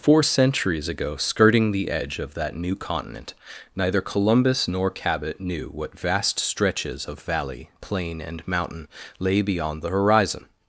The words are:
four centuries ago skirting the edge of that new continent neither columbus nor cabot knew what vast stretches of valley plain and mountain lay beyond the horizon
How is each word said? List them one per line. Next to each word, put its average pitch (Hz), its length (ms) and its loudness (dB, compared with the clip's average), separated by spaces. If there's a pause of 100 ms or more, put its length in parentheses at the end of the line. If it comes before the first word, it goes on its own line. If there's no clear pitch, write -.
four 151 220 8
centuries 98 640 2
ago 73 300 -4
skirting 110 540 4
the 98 200 -2
edge 78 280 -4
of 71 140 -8
that 76 220 -4
new 87 180 -2
continent 57 600 -8 (420)
neither 95 240 2
columbus 120 640 2
nor 92 240 0
cabot 80 520 -4
knew 85 320 -4
what 76 260 -8
vast 92 400 -2
stretches - 680 -2
of 73 140 -10
valley 69 500 -4 (120)
plain 85 400 -4
and 80 260 -8
mountain 85 400 -4 (320)
lay 95 220 2
beyond 78 400 -2
the 85 80 -4
horizon 98 560 2 (220)